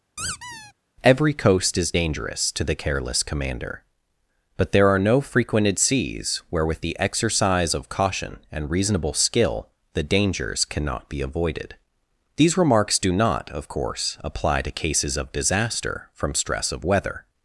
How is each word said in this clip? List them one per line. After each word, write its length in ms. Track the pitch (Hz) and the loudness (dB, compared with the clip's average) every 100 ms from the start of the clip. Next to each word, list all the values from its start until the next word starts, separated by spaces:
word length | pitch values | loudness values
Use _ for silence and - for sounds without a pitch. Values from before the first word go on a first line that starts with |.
| _ - 1077 1077 960 906 831 _ _ _ | _ -10 -8 -8 -12 -16 -18 _ _ _
Every 300 | 120 131 151 | 2 4 2
coast 440 | 143 107 95 - 98 | 2 2 4 2 -2
is 160 | 85 | -2
dangerous 600 | 87 82 69 53 - - | 0 0 -2 -6 -6 -6
to 120 | - | -4
the 100 | 80 | -4
careless 480 | 78 - 69 62 - | -2 -2 -2 -2 -4
commander; 640 | - 73 67 60 - - _ _ _ _ _ _ _ - | -4 -4 -4 -6 -8 -12 _ _ _ _ _ _ _ -2
but 160 | 92 | 2
there 160 | 98 98 | 6 6
are 100 | 98 | 6
no 220 | 101 127 | 4 2
frequented 580 | - 123 117 110 104 95 | 2 0 2 2 2 2
seas 640 | - 131 71 55 - - _ | 2 2 -2 -6 -6 -6 _
where, 160 | 85 | 0
with 160 | 80 80 | 0 0
the 180 | 82 - | -4 -2
exercise 760 | 98 - 113 - 101 90 85 | -2 0 0 2 2 2 2
of 160 | 78 - | -2 -4
caution 480 | - 98 - - - _ | -2 0 -2 -8 -12 _
and 200 | 78 76 | -8 -2
reasonable 420 | 87 101 98 78 | 0 2 0 0
skill, 560 | - - 117 95 104 - _ _ | 0 0 2 2 0 -8 _ _
the 100 | 90 | -6
dangers 640 | 76 98 101 - 57 - | 0 2 2 -2 -6 -4
cannot 460 | - - 73 60 - | -4 -2 -4 -6 -8
be 100 | 71 | -6
avoided. 540 | 67 78 85 - - - _ _ _ _ _ - | -4 -2 -2 -2 -12 -16 _ _ _ _ _ 4
These 180 | 165 185 | 4 6
remarks 420 | 165 110 101 - | 6 6 4 2
do 140 | 95 | 2
not, 380 | 90 113 64 - | 2 2 0 -4
of 180 | 71 - | -10 -6
course, 480 | - 60 - - - | -6 -4 -4 -8 -6
apply 400 | 73 - 82 69 | -8 -2 0 0
to 100 | 73 | -2
cases 460 | - 78 71 76 71 | -4 -2 0 -2 -4
of 160 | 67 | -4
disaster 760 | 73 69 95 117 - - - - | -2 0 0 0 -4 -6 -8 -12
from 200 | - 78 | -6 -4
stress 380 | 67 - 57 - | -2 -2 -2 -2
of 100 | 65 | -4
weather. 440 | 82 98 - - _ _ | 0 0 0 -10 _ _